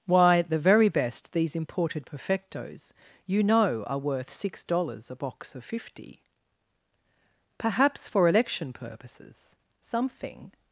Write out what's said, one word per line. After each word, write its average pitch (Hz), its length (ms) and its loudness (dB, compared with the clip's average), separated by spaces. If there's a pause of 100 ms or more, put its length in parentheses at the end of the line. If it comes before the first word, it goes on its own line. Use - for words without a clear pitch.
"Why, 180 340 6
the 160 160 -2
very 202 320 6
best 131 420 -2
these 165 240 -2
imported 160 520 -4
perfectos, 147 880 -8 (320)
you 202 180 0
know 202 400 2
are 139 160 -4
worth 139 300 -4
six - 340 -8
dollars 143 480 -4
a 127 40 -10
box - 400 -10
of 123 100 -12
fifty. - 580 -12 (1400)
Perhaps 226 500 0
for 180 200 4
election 165 440 0
purposes - 840 -16 (240)
something - 720 -6 (200)